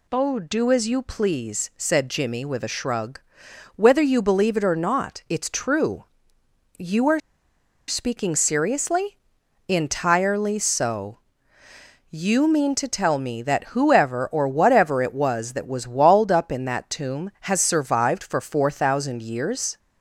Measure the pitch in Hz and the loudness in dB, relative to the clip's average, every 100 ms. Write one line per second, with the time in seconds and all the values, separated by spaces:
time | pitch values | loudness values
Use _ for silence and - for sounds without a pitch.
0 | _ 247 277 254 160 220 240 254 220 262 | _ -2 -2 -2 -4 -2 2 2 2 -4
1 | - - 202 143 113 104 - _ - 160 | -4 -2 -2 -2 -6 -8 -10 _ 0 0
2 | 131 - 127 117 143 123 110 - 139 117 | 0 -4 -4 -4 -6 -6 -6 -6 -4 -4
3 | 110 135 _ _ - - - - 220 269 | -6 -12 _ _ -20 -20 -20 4 4 6
4 | 294 254 202 190 214 214 202 160 175 254 | 4 2 2 2 2 2 0 0 0 -2
5 | - - _ 160 - - - 311 180 95 | -4 -12 _ -6 -6 -6 -2 0 0 -2
6 | - _ _ _ _ _ _ - 175 214 | -14 _ _ _ _ _ _ -14 -2 0
7 | 269 311 _ _ _ _ _ _ - - | 2 0 _ _ _ _ _ _ -8 -6
8 | 240 240 180 151 - 151 170 285 - 349 | -4 -4 -4 -2 0 0 0 -2 -2 -2
9 | 403 _ _ _ _ _ - 180 147 - | -2 _ _ _ _ _ -2 -2 0 -2
10 | 180 175 196 202 208 214 - - 120 110 | 2 2 2 0 -2 -2 -4 -2 -2 -2
11 | 98 110 _ _ _ _ - - - _ | -8 -12 _ _ _ _ -20 -20 -20 _
12 | _ 156 180 240 311 311 285 269 269 - | _ -6 0 2 4 2 2 -2 -6 -2
13 | 185 143 131 117 120 139 - 240 294 240 | 0 0 -2 -6 -2 -2 -2 0 4 6
14 | 139 123 127 156 139 139 208 247 160 131 | 4 -2 -2 -2 0 2 6 6 4 2
15 | 127 131 139 117 117 127 120 127 120 123 | 0 0 -2 -2 -6 -8 -6 -8 -6 4
16 | 156 202 214 170 - 131 127 120 - - | 6 6 6 2 0 -6 -4 -6 -6 -8
17 | 135 135 190 _ - 190 - 165 131 117 | -6 -6 -10 _ -4 -2 0 0 0 0
18 | 120 180 - 139 - 151 139 - 139 139 | 2 -2 -4 -6 -2 0 0 0 0 0
19 | 139 120 113 117 160 254 - - _ _ | -2 -8 -6 -4 -4 -4 -6 -8 _ _